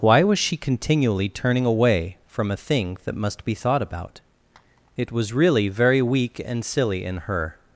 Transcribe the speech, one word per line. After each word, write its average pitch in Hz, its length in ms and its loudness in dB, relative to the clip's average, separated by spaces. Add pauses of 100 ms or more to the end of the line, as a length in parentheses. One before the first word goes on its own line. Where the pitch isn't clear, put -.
Why 117 220 6
was 202 160 2
she - 180 -4
continually 120 720 0
turning 127 340 -2
away 110 540 2 (100)
from 101 220 -4
a 101 80 -2
thing 92 480 -4
that - 80 -6
must 104 320 -6
be 113 80 -2
thought 127 300 -2
about? - 380 -10 (760)
It 123 140 -4
was 113 200 -4
really 123 380 2
very 123 320 4
weak 123 420 -2
and 117 220 -6
silly 98 400 -2
in 92 120 -6
her! 85 420 -6 (160)